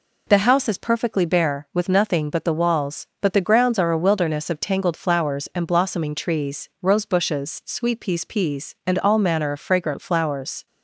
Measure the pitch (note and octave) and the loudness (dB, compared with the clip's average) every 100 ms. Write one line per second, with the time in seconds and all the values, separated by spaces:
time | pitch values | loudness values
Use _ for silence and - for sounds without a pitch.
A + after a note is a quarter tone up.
0 | _ _ _ G3+ G#3 C4+ - G3 - A#3 | _ _ _ 2 4 2 2 -4 -2 -2
1 | A3+ - E3+ F3+ D#3+ C#3+ - F3 F3 F#3+ | 0 0 2 2 0 -2 -4 -4 2 2
2 | G#3+ E3+ D3+ D#3 E3+ D#3 F3 D#3+ C#3+ - | 2 0 0 -2 -2 0 0 0 -2 -8
3 | - _ G3 G3+ F3+ A3+ B3 A3 E3+ D#3+ | -16 _ 0 0 2 2 4 2 0 2
4 | F3+ G3+ E3 D3+ - D#3+ - F#3+ F#3 D#3+ | 2 2 0 -2 -4 -6 -2 0 0 -2
5 | - F3 D3+ C#3 - F3+ E3 E3+ F#3+ E3+ | -2 0 0 -4 -6 -6 0 0 0 -2
6 | D3+ D3+ - D#3+ C#3+ C#3+ - _ F3+ G#3+ | -4 -4 -2 -2 -2 -6 -14 _ 0 0
7 | - F3+ - D3 C#3 - - - A#3+ A#3 | 2 -2 0 -4 -4 -10 -12 -4 -2 -2
8 | - E3+ - G#3+ E3+ C#3+ - - - F3+ | -2 -4 -2 -2 -2 -2 -8 -8 -2 0
9 | G3+ A3 F#3+ D#3+ D3+ C#3+ - F#3 E3+ C#3 | 2 2 2 0 -2 -4 0 0 0 -6
10 | - E3+ D#3+ C#3 C3 - _ _ | -2 -2 0 -4 -6 -12 _ _